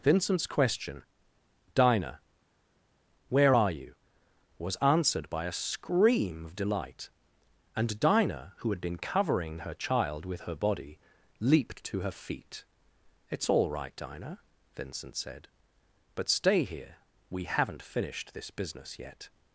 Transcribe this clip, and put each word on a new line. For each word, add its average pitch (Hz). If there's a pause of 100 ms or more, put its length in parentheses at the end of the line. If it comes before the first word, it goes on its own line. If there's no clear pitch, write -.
Vincent's 175
question, 76 (720)
"Dinah, 107 (1080)
where 135
are 104
you?" 71 (640)
was 90
answered 139
by 82
a 87
scream 175
of 82
delight; 98 (640)
and 110
Dinah, 131
who 117
had 90
been 87
covering 92
her 80
child 82
with 92
her 85
body, 78 (420)
leaped 135
to 92
her 95
feet. - (640)
"It's -
all 120
right, 71
Dinah," 82 (360)
Vincent 67
said; 69 (680)
"but -
stay 185
here, 71 (340)
we 92
haven't 107
finished -
this -
business -
yet." - (240)